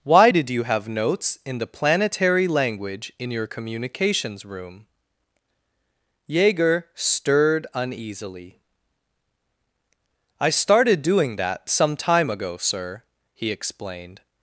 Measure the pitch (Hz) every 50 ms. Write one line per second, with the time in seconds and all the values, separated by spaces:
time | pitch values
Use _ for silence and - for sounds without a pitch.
0 | _ 139 160 180 214 247 220 170 143 123 127 120 113 120 117 107 101 113 110 107
1 | 110 127 180 - - - - _ _ 135 131 120 - - - - 151 147 160 185
2 | 208 208 - - 190 180 180 185 185 180 156 143 135 120 110 98 101 98 98 104
3 | 107 - _ _ 123 123 120 113 110 104 - - 113 113 113 113 120 127 - -
4 | 190 208 196 - - 117 104 98 - 101 98 92 90 90 90 104 113 _ _ _
5 | _ _ _ _ _ _ _ _ _ _ _ _ _ _ _ _ _ _ _ _
6 | _ _ _ _ _ - 147 165 190 214 202 160 165 165 165 175 170 _ _ -
7 | - - - - _ 143 139 147 151 156 160 160 151 - - 131 127 127 123 113
8 | 113 110 101 - 107 98 92 90 90 90 _ _ _ _ _ _ _ _ _ _
9 | _ _ _ _ _ _ _ _ _ _ _ _ _ _ _ _ _ _ _ _
10 | _ _ _ _ _ _ _ _ - 156 156 - - - 202 226 254 240 202 156
11 | 135 165 196 196 151 123 110 98 92 92 95 - _ - - - 160 151 151 -
12 | - - 170 170 165 127 107 98 101 90 87 92 - - - 95 90 90 95 110
13 | _ _ _ _ _ _ _ _ 117 110 104 - - - - - 107 98 90 87
14 | 87 87 78 - _ _ _ _